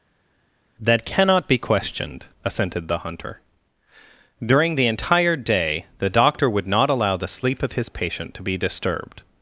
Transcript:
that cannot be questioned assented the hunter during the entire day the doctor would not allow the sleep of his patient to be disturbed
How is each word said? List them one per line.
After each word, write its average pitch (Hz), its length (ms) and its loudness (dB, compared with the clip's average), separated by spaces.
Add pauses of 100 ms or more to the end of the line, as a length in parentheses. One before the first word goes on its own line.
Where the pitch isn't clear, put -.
(800)
that 113 240 2
cannot 190 440 2
be 127 100 4
questioned - 680 -4 (180)
assented 87 440 -4
the 85 100 0
hunter - 420 -10 (1040)
during 147 320 4
the 131 100 2
entire 175 500 2
day 87 500 0 (120)
the 98 120 0
doctor 127 380 4
would 101 200 0
not 110 220 2
allow 107 260 2
the 87 100 -4
sleep 127 360 -2
of 127 100 -4
his 117 160 -4
patient - 460 -6
to - 80 -14
be 95 140 -2
disturbed - 680 -4 (180)